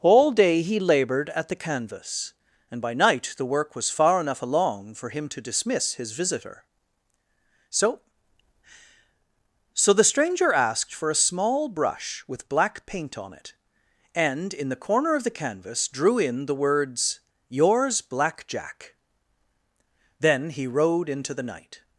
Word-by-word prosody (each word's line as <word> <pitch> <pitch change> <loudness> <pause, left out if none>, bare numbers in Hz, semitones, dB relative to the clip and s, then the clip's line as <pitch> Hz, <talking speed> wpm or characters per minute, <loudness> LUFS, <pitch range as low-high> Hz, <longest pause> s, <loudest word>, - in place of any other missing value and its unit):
All 250 - +8
day 180 -8 +5
he 215 +5 -1
labored 140 -5 +2
at 160 0 -3
the 185 - -5
canvas, 135 - -6 0.4
and 120 0 -9
by 120 0 -5
night 125 - +3
the 135 - -4
work 145 +3 -2
was - - -1
far 160 +4 +4
enough 140 -6 -4
along 115 - -2
for 120 - -10
him 150 +2 -7
to - - -11
dismiss 250 +2 0
his 120 -4 -9
visitor. 180 +9 -4 1.1
So - - +1 1.8
So 200 - +7
the 220 +2 +6
stranger 340 - +4
asked - - +1
for 155 -2 -3
a 155 0 +6
small 235 +12 0
brush - - -4
with - - -12
black - - 0
paint 165 -9 -9
on 95 - -12
it, - - -18 0.6
and 165 +4 -1
in 140 -2 -6
the 130 - -6
corner 255 +10 +1
of 295 - 0
the 235 -2 -4
canvas 115 - -3
drew 150 - +2
in 130 -2 -1
the 145 0 -2
words 140 -3 0 0.3
"Yours, 220 - +3
Black 145 +5 -3
Jack." - - -10 1.2
Then 155 0 +3
he 140 -3 -7
rode 160 +6 +1
into 140 0 -5
the 135 - -6
night. 115 - -14
150 Hz, 155 wpm, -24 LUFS, 130-195 Hz, 1.8 s, All